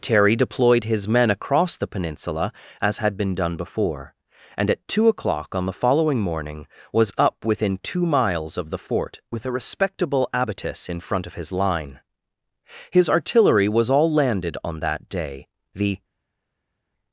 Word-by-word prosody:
Terry 105 Hz, -1 st, +5 dB
deployed 120 Hz, 0 st, +3 dB
his 110 Hz, -3 st, 0 dB
men 120 Hz, +1 st, +4 dB
across 140 Hz, -, +1 dB
the -, -, -3 dB
peninsula 85 Hz, -6 st, -4 dB, 0.3 s
as 105 Hz, 0 st, +1 dB
had 105 Hz, -3 st, 0 dB
been 95 Hz, -2 st, -2 dB
done 85 Hz, -2 st, -2 dB
before, 85 Hz, +1 st, -4 dB, 0.4 s
and -, -, 0 dB
at -, -, -1 dB
two 220 Hz, +2 st, +3 dB
o'clock 75 Hz, -, 0 dB
on 95 Hz, -1 st, -2 dB
the 95 Hz, -, -6 dB
following 140 Hz, +2 st, +3 dB
morning 75 Hz, -6 st, -5 dB, 0.3 s
was 115 Hz, -3 st, +3 dB
up -, -, +2 dB
within 105 Hz, -3 st, 0 dB
two 180 Hz, -1 st, -1 dB
miles 100 Hz, -, 0 dB
of 80 Hz, -3 st, -5 dB
the -, -, -4 dB
fort -, -, -4 dB
with 115 Hz, 0 st, -7 dB
a 130 Hz, -, -2 dB
respectable 150 Hz, +1 st, 0 dB
abatis 125 Hz, -7 st, -2 dB
in 85 Hz, -1 st, -5 dB
front 90 Hz, 0 st, -4 dB
of -, -, -14 dB
his 85 Hz, -1 st, -7 dB
line. 85 Hz, -7 st, -2 dB, 0.9 s
His 180 Hz, -1 st, +5 dB
artillery 165 Hz, -, +4 dB
was 115 Hz, +2 st, +2 dB
all 150 Hz, +4 st, +4 dB
landed 120 Hz, -, 0 dB
on 80 Hz, -2 st, -6 dB
that -, -, -4 dB
day, 70 Hz, -1 st, -6 dB, 0.3 s
the 100 Hz, 0 st, -2 dB
105 Hz, 160 wpm, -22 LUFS, 90-130 Hz, 0.9 s, Terry